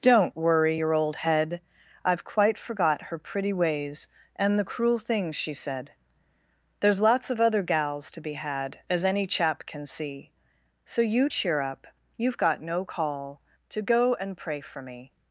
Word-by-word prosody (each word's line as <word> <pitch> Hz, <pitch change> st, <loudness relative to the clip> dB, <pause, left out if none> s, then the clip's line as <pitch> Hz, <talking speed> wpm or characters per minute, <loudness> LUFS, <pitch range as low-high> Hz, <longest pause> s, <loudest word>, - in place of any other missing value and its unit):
Don't 240 Hz, -7 st, +6 dB
worry 160 Hz, -1 st, +3 dB
your 160 Hz, 0 st, +1 dB
old 155 Hz, -1 st, +1 dB
head, 160 Hz, +1 st, +1 dB, 0.5 s
I've 180 Hz, -1 st, +2 dB
quite 210 Hz, 0 st, +3 dB
forgot 175 Hz, -10 st, 0 dB
her 165 Hz, -, -8 dB
pretty 200 Hz, +5 st, -3 dB
ways 150 Hz, -5 st, +1 dB, 0.3 s
and 200 Hz, +1 st, +2 dB
the 205 Hz, -, +2 dB
cruel 235 Hz, +3 st, +1 dB
things 215 Hz, -8 st, -2 dB
she 155 Hz, -, -1 dB
said, 135 Hz, -3 st, -2 dB, 0.9 s
There's 205 Hz, 0 st, +4 dB
lots 240 Hz, +4 st, +4 dB
of 235 Hz, -3 st, -1 dB
other 220 Hz, -3 st, +4 dB
gals 150 Hz, -3 st, -1 dB
to 165 Hz, -, -8 dB
be 155 Hz, -, -6 dB
had 140 Hz, -3 st, -5 dB
as 180 Hz, 0 st, +1 dB
any 195 Hz, +1 st, +2 dB
chap 165 Hz, -6 st, +1 dB
can 145 Hz, -1 st, -9 dB
see, 140 Hz, -1 st, -2 dB, 0.5 s
So 235 Hz, -, +3 dB
you 235 Hz, +5 st, +3 dB
cheer 175 Hz, -, +1 dB
up, 135 Hz, -1 st, -6 dB, 0.3 s
you've 245 Hz, +2 st, -1 dB
got 160 Hz, -, +2 dB
no 170 Hz, +3 st, -3 dB
call 145 Hz, -5 st, -5 dB, 0.3 s
to 215 Hz, -, -2 dB
go 240 Hz, +3 st, +3 dB
and 195 Hz, -4 st, -5 dB
pray 150 Hz, -5 st, -6 dB
for 135 Hz, -, -12 dB
me. 125 Hz, +1 st, -14 dB
165 Hz, 175 wpm, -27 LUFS, 150-205 Hz, 0.9 s, Don't